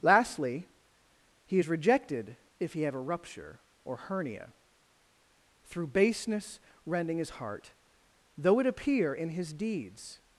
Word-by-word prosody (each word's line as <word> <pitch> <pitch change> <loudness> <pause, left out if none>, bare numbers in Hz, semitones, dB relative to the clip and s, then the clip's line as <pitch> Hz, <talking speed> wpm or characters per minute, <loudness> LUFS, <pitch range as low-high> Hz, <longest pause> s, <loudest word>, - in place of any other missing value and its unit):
Lastly, 160 - +5 0.8
he 190 - +2
is 175 -3 +4
rejected 165 - +2 0.2
"if 175 -1 -4
he 155 - -3
have 145 -2 0
a 130 - -5
rupture" 170 +5 -7 0.2
or - - -6
hernia; 185 - -6 1.1
through 170 -2 -6
baseness 215 - +2 0.3
rending 165 -1 -1
his 160 - -3
heart, 105 -3 -10 0.6
though 185 - +6
it 265 - +2
appear 255 - +2
in 165 +2 -4
his 170 -1 -5
deeds. 150 - -6
170 Hz, 125 wpm, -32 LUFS, 150-210 Hz, 1.1 s, though